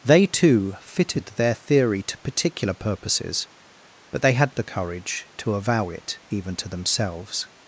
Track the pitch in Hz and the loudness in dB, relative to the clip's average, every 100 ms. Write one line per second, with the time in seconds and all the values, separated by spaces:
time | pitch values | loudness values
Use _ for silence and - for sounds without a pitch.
0 | 120 160 202 - 170 117 95 98 - - | 8 6 6 4 6 6 2 -8 -8 -2
1 | 180 147 - - 117 110 - 143 123 98 | -2 -2 -6 -2 0 0 2 4 4 0
2 | - - - - 170 - 101 92 110 95 | -4 -8 -6 -2 -4 -2 -4 -2 -4 -4
3 | - - 85 85 - - - - - - | -4 -4 -4 -6 -8 -16 -20 -20 -20 -20
4 | - 131 135 123 139 - - - 90 87 | -8 0 2 4 0 0 -6 -6 -6 -6
5 | 87 - - - - 101 104 117 92 85 | -8 -10 -12 -8 -4 -2 0 0 -2 -8
6 | - - - 104 92 90 95 90 90 - | -12 -14 -6 -6 -6 -8 -8 -6 -4 -2
7 | 101 85 92 - - _ | -2 -6 -10 -10 -10 _